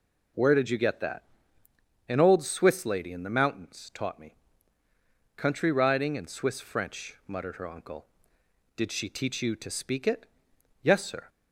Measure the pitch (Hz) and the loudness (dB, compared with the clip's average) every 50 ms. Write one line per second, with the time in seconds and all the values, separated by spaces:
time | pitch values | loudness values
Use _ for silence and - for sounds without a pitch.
0 | _ _ _ _ _ _ _ - 120 139 147 139 131 110 123 107 117 110 - - | _ _ _ _ _ _ _ 2 4 6 6 4 4 2 0 2 2 0 0 -2
1 | 92 76 67 - _ _ - _ _ _ _ _ _ _ _ _ _ _ _ _ | -6 -6 -6 -8 _ _ -20 _ _ _ _ _ _ _ _ _ _ _ _ _
2 | _ - 123 135 165 185 190 170 143 - - - 180 190 185 - - 117 101 95 | _ -2 2 6 6 6 6 6 2 -6 -2 4 4 4 4 4 -4 -4 -2 -2
3 | 82 87 90 90 90 98 110 131 139 143 - 95 87 - - - - - _ - | -4 -6 -8 -8 -6 -2 2 2 2 2 0 -6 -18 -18 -18 -20 -20 -18 _ -6
4 | 104 92 - - 78 76 _ _ _ _ _ _ _ _ _ _ _ _ _ _ | -6 -6 -6 -10 -18 -20 _ _ _ _ _ _ _ _ _ _ _ _ _ _
5 | _ _ _ _ _ _ _ - - 139 143 - - 165 147 131 131 135 135 135 | _ _ _ _ _ _ _ -2 -2 -2 0 2 0 2 4 4 4 4 4 2
6 | 139 151 151 123 85 - - - - 131 - - - - - 117 98 80 - - | 0 -2 -4 -6 -8 -10 -10 -2 -2 -2 -2 -2 -16 -4 -4 -4 -4 -4 -8 -12
7 | - - - _ _ - 98 92 90 92 87 - 92 85 82 82 - - 82 80 | -12 -14 -16 _ _ -8 -8 -6 -6 -6 -8 -8 -10 -10 -10 -12 -14 -12 -14 -14
8 | - _ _ _ _ _ _ _ _ _ _ _ _ _ _ - 113 107 - - | -14 _ _ _ _ _ _ _ _ _ _ _ _ _ _ -4 -4 -2 -2 -8
9 | - 95 _ - 131 127 - - 127 117 110 - - - - - - - 131 135 | -8 -8 _ -4 -4 -4 -4 -2 -4 -4 -4 -4 -8 -8 -8 -8 -4 -4 -4 0
10 | - 214 233 - - _ _ _ _ _ _ _ _ _ _ _ - 147 196 196 | 0 0 0 0 -8 _ _ _ _ _ _ _ _ _ _ _ 4 4 4 4
11 | - - - - - - _ _ _ _ | 2 -8 -10 -12 -14 -16 _ _ _ _